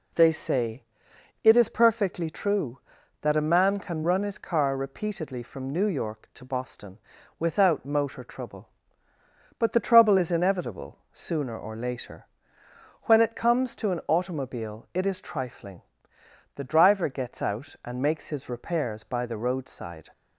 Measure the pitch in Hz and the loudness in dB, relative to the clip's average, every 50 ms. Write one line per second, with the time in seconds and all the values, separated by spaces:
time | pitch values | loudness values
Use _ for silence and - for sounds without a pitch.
0 | _ _ _ - 165 165 160 - - - 151 127 120 113 110 - _ _ _ _ | _ _ _ 4 4 4 4 0 -2 0 0 0 0 -2 -6 -10 _ _ _ _
1 | _ _ - - - _ _ _ - 220 214 240 233 - - - 233 226 220 - | _ _ -20 -20 -20 _ _ _ 6 6 6 6 4 2 2 4 4 4 4 2
2 | 208 180 - - 170 160 - - - 202 202 208 165 120 120 - _ _ - _ | -2 -2 -2 -4 -6 -6 -6 -4 -2 0 0 0 -2 -4 -6 -12 _ _ -20 _
3 | _ _ _ _ - 151 151 156 151 156 165 175 190 196 202 196 - - 175 156 | _ _ _ _ -2 2 2 2 2 2 2 4 2 2 0 -2 -6 -6 -4 -2
4 | 156 170 180 190 202 202 185 - - - 180 160 143 139 139 135 135 135 _ - | 0 0 0 0 0 -4 -6 -8 -8 -2 0 0 2 0 0 -2 -4 -6 _ -6
5 | 208 214 202 - 165 - 127 123 120 - - 131 131 135 143 170 202 214 175 139 | -6 -6 -4 -6 -8 -6 -6 -8 -8 -8 -8 -8 -6 -4 -2 0 0 0 0 -2
6 | 113 107 107 _ - _ _ - 135 127 135 127 127 - - - - 95 95 - | -2 -4 -6 _ -16 _ _ -18 -8 -4 -4 -4 -4 -6 -12 -12 -12 -14 -14 -16
7 | _ _ - - - - _ _ 165 170 - 208 196 185 160 - - 143 147 147 | _ _ -20 -20 -20 -20 _ _ -4 -2 2 4 4 4 4 0 -4 -2 -2 0
8 | 143 135 - - 120 - - - 127 110 - 98 113 _ _ _ _ _ _ _ | -2 -2 -6 -10 -12 -12 -10 -10 -10 -10 -10 -16 -16 _ _ _ _ _ _ _
9 | _ _ _ _ _ _ _ _ _ _ _ _ 233 220 - 233 - - 233 233 | _ _ _ _ _ _ _ _ _ _ _ _ -2 0 0 0 2 8 8 8
10 | 220 214 202 190 175 156 180 165 175 190 196 190 147 123 92 90 69 71 - _ | 8 8 4 2 2 2 0 2 2 2 0 0 -4 -6 -6 -6 -10 -10 -12 _
11 | _ _ _ - - - 175 156 143 123 113 - - 110 110 110 120 123 123 120 | _ _ _ -12 -6 -2 -2 -2 -2 -2 -6 -6 -6 -8 -6 -4 -4 -4 -4 -6
12 | - - 82 110 - _ _ _ _ _ _ _ _ - - - - - _ _ | -8 -12 -14 -16 -16 _ _ _ _ _ _ _ _ -20 -20 -20 -20 -20 _ _
13 | _ - 226 220 226 220 - - - 233 240 247 262 247 - - - 202 180 160 | _ 4 6 6 6 2 0 -2 0 2 2 2 0 -2 -4 -2 -2 -2 -2 -2
14 | - - 156 175 180 - 175 151 135 123 - 120 110 107 107 113 - _ _ 180 | 0 2 0 2 2 -2 -4 -4 -4 -4 -4 -6 -6 -6 -8 -10 -14 _ _ -2
15 | 185 196 185 - - - - 151 131 120 - - - 101 95 - _ _ _ _ | 0 0 -2 -4 -10 -8 -6 -6 -6 -6 -8 -12 -12 -12 -12 -12 _ _ _ _
16 | _ _ _ _ _ - - - _ _ _ - 135 127 - 160 170 196 208 190 | _ _ _ _ _ -20 -20 -20 _ _ _ -10 -8 0 4 6 6 6 4 2
17 | 185 143 - - 127 117 - - 143 110 101 120 143 - - - - 123 123 123 | -2 -4 -2 -4 -6 -6 -4 -4 -2 -2 -2 -2 -6 -12 -16 -12 -10 -8 -4 0
18 | 131 147 160 160 - - 151 135 - - 123 120 - - 175 165 139 117 107 107 | 0 0 0 -2 -6 -6 -6 -6 -6 -8 -8 -8 -6 -4 -4 -2 -2 -4 -6 -8
19 | - _ 127 120 123 110 117 104 113 123 131 131 131 - - - 110 87 85 80 | -8 _ -4 -4 -4 -4 -4 -2 -2 -2 -2 -2 -4 -8 -12 -10 -10 -10 -10 -12
20 | 80 - _ _ _ _ _ | -16 -20 _ _ _ _ _